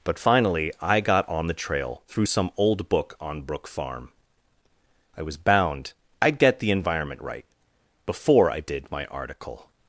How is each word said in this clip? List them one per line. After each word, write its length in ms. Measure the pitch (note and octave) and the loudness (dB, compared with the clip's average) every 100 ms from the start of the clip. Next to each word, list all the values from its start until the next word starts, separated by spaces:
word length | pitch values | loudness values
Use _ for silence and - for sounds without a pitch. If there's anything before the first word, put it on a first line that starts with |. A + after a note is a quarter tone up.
"But 160 | - E2+ | -4 0
finally 540 | A#2 B2+ G#2+ E2 D#2 - | 2 4 4 0 -4 -6
I 200 | E2+ G#2+ | 0 0
got 280 | G#2 F#2+ - | 4 2 2
on 180 | E2 E2 | -4 -4
the 60 | |
trail 500 | D#2+ - D2 C2 B1 _ | -4 -4 -4 -6 -10 _
through 200 | - | -2
some 260 | G#2 - F#2 - | 0 0 -2 0
old 320 | G#2 G2 F2 | 0 0 0
book 260 | E2 - - | -2 -2 -10
on 220 | D#2 D2+ | -10 -10
Brook 260 | C#2 D2 - | -8 -10 -8
Farm. 440 | - C2+ B1 B1 _ _ _ _ _ _ _ _ _ _ - | -8 -8 -10 -14 _ _ _ _ _ _ _ _ _ _ -12
I 60 | |
was 140 | D#2 D2+ | -10 -2
bound 560 | G2+ G2+ F2 C#2+ - _ _ _ | 2 4 2 -2 -12 _ _ _
I'd 180 | D#3 D3 | -2 4
get 200 | C3+ B2 | 2 4
the 120 | G#2+ | 0
environment 500 | G2 F2 D#2+ D2 C2 | 0 0 -2 -4 -8
right 240 | B1+ A#1 _ _ _ _ _ _ | -10 -12 _ _ _ _ _ _
before 460 | - - - C3 F2 | -8 -2 6 6 6
I 100 | C2+ | 2
did 300 | D2+ C#2+ - | -6 -8 -6
my 140 | C#2+ C#2+ | -10 -8
article." 600 | C2+ C2 C#2 - A1 - _ | -10 -10 -12 -14 -14 -18 _